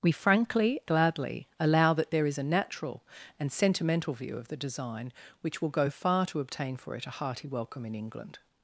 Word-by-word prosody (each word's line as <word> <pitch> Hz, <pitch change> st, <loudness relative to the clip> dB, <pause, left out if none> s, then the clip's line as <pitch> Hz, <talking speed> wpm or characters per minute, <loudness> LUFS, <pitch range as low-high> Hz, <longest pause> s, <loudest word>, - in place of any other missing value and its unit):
We 170 Hz, -, +6 dB
frankly 220 Hz, -, +4 dB
gladly 165 Hz, 0 st, +2 dB
allow 160 Hz, +1 st, +6 dB
that 160 Hz, -, -1 dB
there 155 Hz, -2 st, +3 dB
is 145 Hz, 0 st, -2 dB
a -, -, -2 dB
natural 180 Hz, +7 st, -1 dB, 0.4 s
and 145 Hz, -2 st, -2 dB
sentimental 170 Hz, -5 st, +2 dB
view 125 Hz, -2 st, -8 dB
of 120 Hz, 0 st, -10 dB
the 155 Hz, -, -7 dB
design 125 Hz, -3 st, -6 dB, 0.3 s
which 160 Hz, -2 st, -5 dB
will 160 Hz, -, 0 dB
go 145 Hz, -2 st, +2 dB
far 185 Hz, +5 st, +2 dB
to 155 Hz, -, -5 dB
obtain 135 Hz, -1 st, -4 dB
for -, -, -10 dB
it 120 Hz, -, -8 dB
a -, -, -9 dB
hearty 135 Hz, +1 st, -6 dB
welcome 120 Hz, 0 st, -6 dB
in 110 Hz, 0 st, -7 dB
England. 110 Hz, +1 st, -10 dB
150 Hz, 195 wpm, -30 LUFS, 130-165 Hz, 0.4 s, We